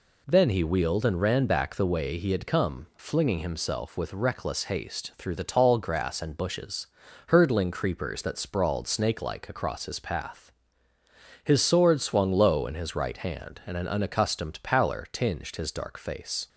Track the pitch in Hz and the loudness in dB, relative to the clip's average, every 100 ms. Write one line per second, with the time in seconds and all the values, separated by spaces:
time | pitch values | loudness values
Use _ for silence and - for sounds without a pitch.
0 | _ _ - 175 160 92 80 92 82 98 | _ _ 2 4 6 4 2 2 2 2
1 | 117 87 104 127 120 78 69 - 95 85 | 0 2 2 2 2 2 0 0 0 2
2 | 69 78 95 92 - 165 95 65 80 _ | -2 -2 -2 -2 0 0 0 -4 -14 _
3 | - 151 147 87 87 82 - 64 - - | -4 0 2 0 -4 -4 -4 -4 -6 -6
4 | 80 95 123 - 82 - - 90 - - | -6 -2 -2 -2 -4 -4 -4 -4 -4 -12
5 | - - 95 85 - 123 127 120 98 82 | -12 -10 -6 -4 0 4 4 4 0 -2
6 | 64 - 82 71 90 - - - - _ | -2 -6 -8 -4 -6 -6 -10 -12 -12 _
7 | - - - 170 160 107 90 - 98 85 | -20 -20 4 6 6 4 0 0 -2 -2
8 | 67 50 - - - 98 85 65 60 - | -6 -6 -6 -6 -4 0 2 0 -2 0
9 | 110 113 60 52 - - 78 - - - | 0 0 -6 -8 -10 -6 -6 -4 -8 -10
10 | - 82 - - - _ _ _ _ _ | -4 -6 -6 -16 -20 _ _ _ _ _
11 | _ _ - - - 139 - 170 175 151 | _ _ -20 -10 2 4 6 6 6 4
12 | - 104 95 92 104 76 60 80 82 76 | 2 2 4 6 6 4 -2 -6 -6 -4
13 | 65 - 92 71 - - - 90 87 104 | -4 -4 -6 -6 -10 -14 -8 -6 -2 -2
14 | 98 - 101 - 78 - - 131 90 52 | -2 0 0 -2 -8 -10 0 2 2 -2
15 | - - 120 76 - - 78 - - - | -8 -4 -2 -2 -8 -8 -6 -6 -8 -8
16 | - 78 - - - | -8 -8 -8 -8 -8